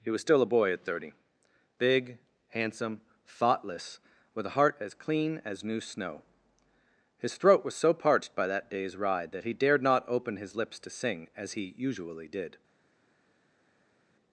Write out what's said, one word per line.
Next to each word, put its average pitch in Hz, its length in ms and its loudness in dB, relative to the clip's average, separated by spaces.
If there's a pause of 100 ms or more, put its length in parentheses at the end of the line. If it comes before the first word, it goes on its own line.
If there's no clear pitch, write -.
He 117 60 -4
was 110 120 -2
still 147 200 6
a 120 40 6
boy 104 280 4
at 87 120 -6
thirty 80 280 -6 (640)
big, 123 420 2 (300)
handsome, 110 520 -4 (240)
thoughtless, - 760 -2 (360)
with 107 100 -6
a 98 60 -6
heart 143 280 2
as 104 140 -10
clean 156 500 -4
as 101 200 -8
new 110 180 -4
snow. 87 400 -8 (960)
His - 180 -6
throat 185 280 6
was 127 120 -6
so 165 180 4
parched 147 420 2
by 95 120 0
that 95 220 -4
day's 95 280 -6
ride 92 340 -2
that 92 120 -8
he 117 100 -4
dared 139 300 2
not 131 240 4
open 120 300 -2
his 98 180 -12
lips 110 240 -4
to - 100 -14
sing, 87 460 -6
as 101 180 -10
he 95 240 -8
usually 85 500 -6
did. 85 300 -8 (1800)